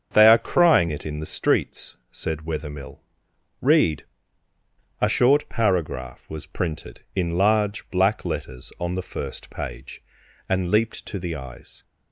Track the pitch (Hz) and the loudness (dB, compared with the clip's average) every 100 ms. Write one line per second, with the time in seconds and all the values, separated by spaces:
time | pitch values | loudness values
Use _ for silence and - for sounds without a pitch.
0 | _ 107 110 117 - 151 175 123 85 73 | _ 6 8 6 2 2 4 4 2 -2
1 | 78 76 78 - 147 120 69 - - - | -4 -6 -6 -2 2 2 0 -6 -8 -8
2 | _ - - 80 78 78 76 73 67 69 | _ -6 -4 -4 -4 -4 -4 -8 -10 -14
3 | _ _ _ _ _ _ 131 160 92 76 | _ _ _ _ _ _ 2 4 2 -2
4 | - _ _ _ _ _ _ _ _ _ | -10 _ _ _ _ _ _ _ _ _
5 | 107 - 123 147 - - 110 92 78 65 | -4 2 2 2 0 0 2 2 -2 -8
6 | 64 62 _ 78 - - 87 78 - 60 | -8 -14 _ -8 -8 -2 -2 -2 -10 -14
7 | _ 98 87 85 101 110 104 - - 92 | _ -4 -2 2 2 2 0 -6 -6 2
8 | 98 - 90 76 - 64 - - 87 90 | 2 2 -4 -4 -4 -12 -14 -6 -4 -4
9 | - 78 69 - - - 69 58 - - | -4 -6 -6 -8 -12 -6 -6 -6 -14 -18
10 | _ _ _ _ _ 95 90 107 113 - | _ _ _ _ _ -2 2 2 0 -8
11 | - 95 90 76 65 60 - - _ _ | -8 -6 -4 -6 -8 -12 -14 -16 _ _
12 | _ | _